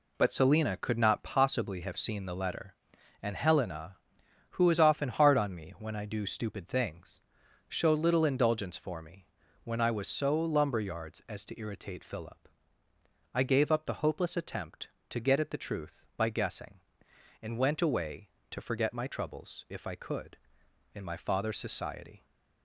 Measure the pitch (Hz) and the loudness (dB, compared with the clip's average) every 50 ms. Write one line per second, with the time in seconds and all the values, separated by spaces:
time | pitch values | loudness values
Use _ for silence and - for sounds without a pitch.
0 | _ _ _ _ 127 123 - - 135 131 147 160 156 110 92 - - - 120 117 | _ _ _ _ 2 2 4 4 4 6 6 4 4 0 -2 -2 -2 -2 0 4
1 | 117 107 104 - - - - 135 135 135 - 127 107 104 98 90 82 95 87 - | 4 4 4 2 -2 -2 2 4 4 4 2 -2 -2 -2 -4 -4 -4 -4 -2 0
2 | - - 110 101 95 92 90 92 95 92 87 - - 98 _ _ _ _ - _ | 0 0 0 -2 -4 -4 -4 -2 -2 -4 -4 -6 -12 -14 _ _ _ _ -20 _
3 | _ _ _ _ - 104 101 87 - 156 160 147 120 95 78 78 78 90 92 _ | _ _ _ _ -6 -6 -4 0 2 4 4 4 2 0 -4 -8 -8 -10 -14 _
4 | _ _ _ _ _ _ _ _ _ _ - - 180 175 165 160 160 156 156 - | _ _ _ _ _ _ _ _ _ _ 0 2 4 4 6 6 6 6 6 4
5 | 147 127 - - 151 147 139 123 104 101 92 85 78 82 95 - 110 110 110 107 | -2 -4 4 6 6 8 8 6 2 0 -4 -8 -10 -12 -12 -10 -8 -6 -4 -4
6 | 104 104 110 107 104 95 - - 120 110 - 104 85 - - 131 120 95 80 82 | -4 -2 -2 -2 -2 -2 -2 -2 -2 -4 -4 -6 -8 -4 -2 -2 -2 -2 -6 -12
7 | - - - - _ _ _ _ _ _ _ _ _ _ - - - 160 156 151 | -18 -20 -20 -20 _ _ _ _ _ _ _ _ _ _ -4 2 4 4 4 4
8 | 156 170 170 165 160 147 135 123 127 113 117 107 104 90 - - - 98 87 82 | 4 4 4 4 4 2 4 4 4 4 4 0 -2 -6 -8 -8 -8 -6 -8 -6
9 | 80 80 90 95 - _ _ _ _ _ _ _ _ 120 117 117 117 117 117 104 | -8 -12 -18 -20 -20 _ _ _ _ _ _ _ _ -6 -2 0 0 0 0 0
10 | 98 - - - 143 139 151 160 165 165 151 151 147 143 123 110 104 92 82 85 | -2 -2 -2 0 0 0 2 0 0 2 2 2 2 2 0 -2 -2 -2 -4 -6
11 | 82 80 - - _ - 107 101 - - - - 110 107 101 - - - 92 - | -8 -10 -12 -14 _ -8 -8 -6 -6 -8 -8 -8 -8 -8 -8 -8 -8 -10 -10 -10
12 | - - - 92 82 78 - _ _ - _ _ _ _ _ _ _ _ _ _ | -10 -10 -10 -10 -10 -10 -14 _ _ -20 _ _ _ _ _ _ _ _ _ _
13 | _ _ _ _ _ _ - 123 131 123 131 135 151 147 156 156 _ - 107 - | _ _ _ _ _ _ -2 -2 2 4 4 4 4 4 2 0 _ -4 -4 0
14 | - 156 156 - 180 170 - 185 - - - 110 85 80 - _ - - _ _ | 0 0 0 0 -2 -2 -2 -4 -6 -4 -6 -6 -8 -8 -12 _ -16 -16 _ _
15 | _ _ - 123 117 131 135 147 156 - - 110 - - 113 90 78 82 - - | _ _ -8 -2 2 2 2 2 2 -4 -4 -8 -4 -4 -4 -4 -6 -10 -16 -20
16 | _ _ _ - 113 117 107 117 104 92 - - - - - - _ _ _ _ | _ _ _ -2 -2 0 0 -2 -2 -2 -2 -6 -8 -10 -16 -20 _ _ _ _
17 | - _ _ - - - - _ - 110 117 113 131 139 151 - 175 156 127 92 | -20 _ _ -20 -20 -20 -20 _ -8 -6 -2 0 2 0 2 2 0 2 2 0
18 | 82 76 73 - 104 _ _ _ _ _ - 123 - - 117 107 113 107 - 120 | -2 -4 -8 -10 -14 _ _ _ _ _ -10 -10 -6 -6 -2 -2 -2 -2 -2 -4
19 | 123 - - - 92 78 - 69 - - - - - _ 98 95 - 98 92 - | -8 -6 -4 -6 -6 -6 -6 -12 -10 -10 -10 -10 -10 _ -14 -10 -8 -8 -10 -10
20 | - - 151 123 - - - _ _ _ _ _ _ _ _ _ _ _ _ 101 | -8 -6 -6 -6 -6 -10 -18 _ _ _ _ _ _ _ _ _ _ _ _ -10
21 | 98 85 85 - - - 98 95 101 110 104 - - 113 - - 95 78 73 78 | -8 -8 -8 -6 -2 -2 -2 0 0 -2 -4 -4 -2 -2 -2 -2 -2 -4 -6 -10
22 | 78 - - - _ _ _ _ _ _ _ _ | -14 -16 -18 -20 _ _ _ _ _ _ _ _